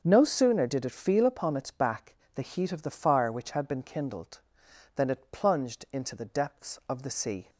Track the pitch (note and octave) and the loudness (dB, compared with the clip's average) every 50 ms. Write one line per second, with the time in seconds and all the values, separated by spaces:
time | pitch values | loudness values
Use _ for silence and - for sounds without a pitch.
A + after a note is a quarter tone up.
0 | _ E3 F#3+ A#3 D4 - - - C4 B3 A#3 F#3+ B2+ B2 C#3 C3 B2 B2+ - - | _ 8 8 8 8 6 4 2 4 4 4 2 2 0 0 -2 -4 -4 -8 -4
1 | - F#3+ F#3+ G#3+ A#3 B3+ B3 - F#3 E3 D3 C3+ - - _ _ C3+ A#2 A2 - | 0 2 4 4 4 2 2 0 -4 -2 -2 -4 -6 -8 _ _ -2 -2 -2 -6
2 | _ - _ _ _ _ _ - B2+ - - F3+ F3+ F3+ F#3 D#3 - D3 - - | _ -20 _ _ _ _ _ -10 -10 -6 -4 -4 -4 -4 -4 -8 -8 -10 -10 0
3 | - E3 C#3+ C3+ A#2+ A#2 A2+ B2 - - - D3 C#3+ - C#3+ C3 B2+ - - D#3 | 2 4 4 4 4 2 -2 -6 -10 -4 -4 -4 -4 -2 -4 -6 -6 -8 -6 -6
4 | C#3+ C3+ A2 F2 E2 _ - - _ _ _ _ _ _ - - - _ _ - | -6 -4 -6 -10 -12 _ -18 -20 _ _ _ _ _ _ -20 -20 -20 _ _ -2
5 | C#3 C3 C3 - _ _ - - - G3+ F#3 D3 C3 A#2+ A2+ _ - _ - C3+ | 0 0 -2 -4 _ _ -10 0 2 2 2 2 -2 -6 -10 _ -16 _ -8 -8
6 | B2+ - A#2 - A#2 G#2 _ D3 C#3+ C#3+ _ _ - - - - _ - C3+ B2+ | -6 -8 -10 -10 -12 -4 _ -2 -2 -2 _ _ -14 -14 -14 -14 _ -8 -8 -6
7 | C3 C3+ - - - A#2+ G2+ F#2 - _ _ | -6 -6 -6 -4 -4 -4 -4 -6 -8 _ _